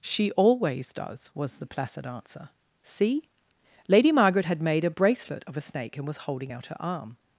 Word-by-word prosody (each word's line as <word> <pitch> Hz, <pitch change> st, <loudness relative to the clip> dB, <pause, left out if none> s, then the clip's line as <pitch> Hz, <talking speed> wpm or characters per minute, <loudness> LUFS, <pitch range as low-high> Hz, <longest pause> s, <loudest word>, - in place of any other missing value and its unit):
"She 210 Hz, -2 st, 0 dB
always 190 Hz, -, +3 dB
does," -, -, -11 dB
was 145 Hz, -2 st, -6 dB
the -, -, -12 dB
placid 135 Hz, -1 st, -8 dB
answer. 125 Hz, -3 st, -13 dB, 0.3 s
"See!" 260 Hz, +10 st, -1 dB, 0.6 s
Lady 230 Hz, +12 st, +7 dB
Margaret 195 Hz, -8 st, +5 dB
had 170 Hz, -2 st, -2 dB
made 160 Hz, +1 st, +1 dB
a 175 Hz, -, +2 dB
bracelet 195 Hz, +8 st, 0 dB
of -, -, -13 dB
a -, -, -3 dB
snake 125 Hz, -2 st, -9 dB
and 145 Hz, 0 st, -8 dB
was 150 Hz, -1 st, -6 dB
holding 135 Hz, -2 st, -7 dB
out 125 Hz, 0 st, -12 dB
her -, -, -13 dB
arm. 160 Hz, -10 st, -7 dB
165 Hz, 185 wpm, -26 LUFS, 135-200 Hz, 0.6 s, Lady